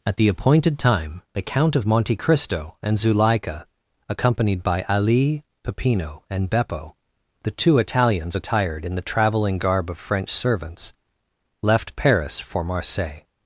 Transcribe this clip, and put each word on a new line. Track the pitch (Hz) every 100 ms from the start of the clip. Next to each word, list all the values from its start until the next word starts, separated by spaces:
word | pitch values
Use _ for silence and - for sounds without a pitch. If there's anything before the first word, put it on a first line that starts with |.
At | - -
the | 107
appointed | 92 127 156 160 147
time | 123 104 78 82 _
the | 101
Count | - 131 160
of | 143
Monte | 104 110 110
Cristo | 107 - 160 - 85 76 _
and | 107 107
Zuleika, | 110 104 110 113 - 76 - _ _ _ -
accompanied | - 123 120 104 95
by | 92 87 -
Ali, | 101 107 120 139 151 _ _
Peppino | - - 131 107 76 78 _
and | 95 92
Beppo, | 113 - 76 78 _ _ _ _ _
the | -
two | - 170 139
Italians | 107 127 120 95 82
attired | 92 - 110 92 78
in | 85
the | 90
traveling | - - 110 110 104 95
garb | 95 92 87
of | 82
French | - 101 -
servants, | - 127 104 85 85 - _ _ _ _ _ _ _
left | 107 113 - -
Paris | 143 101 71 -
for | - 92
Marseilles. | 85 90 - - 82 76 _ _